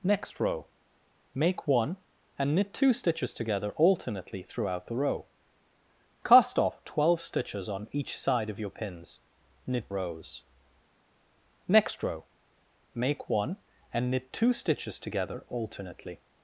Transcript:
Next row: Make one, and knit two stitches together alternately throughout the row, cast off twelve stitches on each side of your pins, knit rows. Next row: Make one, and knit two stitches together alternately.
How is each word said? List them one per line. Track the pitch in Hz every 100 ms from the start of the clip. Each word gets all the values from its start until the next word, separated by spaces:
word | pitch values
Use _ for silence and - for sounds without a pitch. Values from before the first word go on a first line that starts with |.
Next | 180 202 - -
row: | 107 82 - _ _ _ _ _ _
Make | 135 160 185 -
one, | 127 120 185 _ _ _ -
and | 139 160
knit | 202
two | - 269
stitches | 226 180 - 123
together | - 113 101 104 -
alternately | 170 185 - 98 - 98
throughout | - - 101 90 -
the | 120
row, | 143 95 - _ _ _ _ _ _ _ _ _
cast | - 247 - -
off | 98 - -
twelve | - 156 170
stitches | - 143 - 101 95
on | 98 107
each | 143 139 -
side | - 123 107
of | 104
your | 104
pins, | - 107 85 82 - _ _ _ _ -
knit | 123 -
rows. | 98 90 82 - - _ _ _ _ _ _ _ _ _ _ _ _ -
Next | 208 214 -
row: | 98 82 - _ _ _ _ _ _ 120
Make | 127 143 -
one, | 110 107 202 _ _ _
and | 117 123
knit | 131 -
two | - 240
stitches | 240 - 143 - -
together | - 98 92 - -
alternately. | 120 110 - 92 85 92 87 _ _